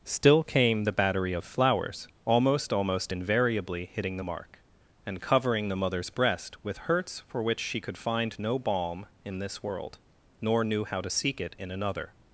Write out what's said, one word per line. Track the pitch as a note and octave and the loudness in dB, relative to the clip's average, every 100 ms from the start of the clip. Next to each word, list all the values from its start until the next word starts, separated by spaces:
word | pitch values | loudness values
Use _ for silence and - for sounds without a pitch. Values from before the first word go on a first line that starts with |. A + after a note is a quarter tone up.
Still | - - C#3+ D#3 | -8 6 8 8
came | - C#3+ A#2+ A2 | 4 4 4 4
the | G#2 | 2
battery | G2 G2 F#2+ F#2 | 2 2 2 0
of | F2 | -2
flowers, | - - C3 G#2 - - - _ | -4 2 4 4 -2 -8 -16 _
almost | - A#2 C3 C#3 - | 2 4 4 2 0
almost | G#2 G2 F#2 - | 0 2 0 -2
invariably | F#2 F2+ A2 B2 A2 F2+ F2 | -6 0 2 2 0 -4 -8
hitting | F2 - F#2+ | -6 -6 -6
the | F#2 | -6
mark, | F2+ E2 - - _ _ _ _ - | -6 -8 -12 -20 _ _ _ _ -10
and | F#2 | -10
covering | - C3 C3 A2 G#2 | 2 2 4 0 0
the | F#2+ | -2
mother's | F#2+ F2+ - | 0 -2 -4
breast | - B2 F2+ - - | 0 0 0 -8 -10
with | G#2+ - | -8 -8
hurts | - E3+ F3+ - - | -2 -2 -2 -14 -8
for | B2+ | -4
which | A2 A2+ | -2 -2
she | - A2+ | -4 -6
could | G#2 F#2 | -6 -6
find | - A2+ A#2 - | -2 0 -2 -2
no | A2 C3 | -2 0
balm | A#2+ F#2+ E2+ F2 G2+ _ | 0 -2 -2 -6 -12 _
in | G#2 F#2+ | -8 -6
this | G2 - | -6 -6
world, | G#2 F#2 - - _ _ _ _ | -6 -6 -8 -14 _ _ _ _
nor | A2 A2+ | 0 2
knew | A2 G#2+ | 2 0
how | G#2+ F#2+ | 0 -4
to | F#2 | -2
seek | - - - | -2 -2 -4
it | F2 - | -8 -8
in | F#2 | -8
another. | F#2+ G2+ F2 D2 _ _ | -4 -4 -4 -8 _ _